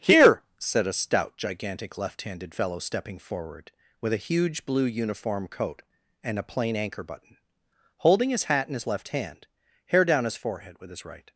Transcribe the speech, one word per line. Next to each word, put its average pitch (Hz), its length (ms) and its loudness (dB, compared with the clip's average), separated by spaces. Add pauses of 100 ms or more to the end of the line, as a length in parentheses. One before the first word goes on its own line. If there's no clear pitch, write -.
"Here," 285 380 8 (160)
said 104 300 0
a 95 60 -2
stout, - 440 0
gigantic, 98 580 -8
left - 280 -6
handed 90 320 -10
fellow, 90 260 -2
stepping 92 400 -8
forward, 80 540 -10 (280)
with 113 120 0
a 107 140 -4
huge 170 380 -2
blue 135 200 0
uniform 107 640 -2
coat 87 340 -6 (400)
and 107 160 -4
a - 120 -8
plain 113 260 -2
anchor 104 260 -6
button, 76 340 -16 (640)
holding 202 300 4
his 247 160 -2
hat 139 240 0
in 147 60 -6
his 120 120 -6
left 104 220 -4
hand, 92 380 -8 (400)
hair 180 180 4
down 147 200 2
his 113 120 -4
forehead 92 440 -8
with 90 100 -14
his 87 160 -14
right. 80 180 -16 (100)